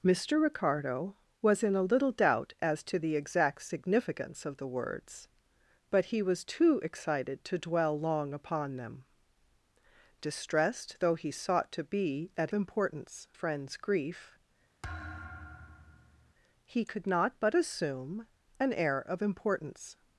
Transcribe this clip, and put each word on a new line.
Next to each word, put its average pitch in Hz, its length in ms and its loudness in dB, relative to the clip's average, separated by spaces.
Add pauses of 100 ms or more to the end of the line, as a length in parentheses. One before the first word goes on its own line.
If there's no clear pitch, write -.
Mister 185 360 4
Ricardo 151 760 0 (280)
was 208 200 6
in 202 120 4
a 190 80 4
little 254 280 4
doubt 135 480 4
as 156 240 0
to - 140 -4
the 160 180 0
exact 147 460 2
significance 170 840 -2
of 143 120 -6
the 135 100 -6
words. - 600 -6 (640)
But 190 140 4
he 226 160 0
was 185 220 0
too 320 360 4
excited 139 680 -4
to 180 140 -2
dwell 160 400 2
long 151 340 0
upon 143 440 -4
them. 123 280 -10 (1120)
Distressed - 800 -2
though 170 160 4
he 156 160 -6
sought - 420 0
to 165 100 -4
be 160 540 -2
at 160 160 -2
importance 196 760 -4
friend's 143 460 -6
grief, 170 600 -4 (2250)
he 233 180 0
could - 220 -6
not 190 340 2
but 214 160 2
assume 160 720 -2 (320)
an 180 140 2
air 139 260 2
of 175 220 -4
importance. 190 720 -2 (220)